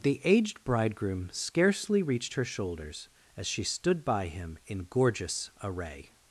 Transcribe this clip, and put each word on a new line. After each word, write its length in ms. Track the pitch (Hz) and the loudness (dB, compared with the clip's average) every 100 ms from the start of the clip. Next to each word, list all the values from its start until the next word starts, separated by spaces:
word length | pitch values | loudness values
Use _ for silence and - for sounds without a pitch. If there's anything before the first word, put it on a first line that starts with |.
The 180 | 143 135 | 2 2
aged 400 | 165 220 214 - | 6 6 6 -4
bridegroom 640 | - 117 110 104 101 95 90 | 0 4 2 2 -2 -2 -4
scarcely 680 | - - 165 190 196 - 202 | -6 -2 4 4 4 0 0
reached 320 | 160 120 - | 2 -2 -2
her 120 | - | -4
shoulders 600 | 123 - 95 82 76 - - _ _ - | -4 -2 -4 -4 -10 -12 -18 _ _ -8
as 80 | |
she 180 | 98 - | -6 -4
stood 400 | 98 - 175 175 | -4 -2 0 0
by 240 | 143 104 90 | 0 0 -2
him 300 | 82 82 80 | -6 -10 -12
in 220 | - 98 87 | -8 -8 -2
gorgeous 640 | 127 127 107 90 - - _ | 2 2 2 -6 -6 -8 _
array. 480 | 101 90 82 71 - _ _ | -6 -6 -8 -12 -18 _ _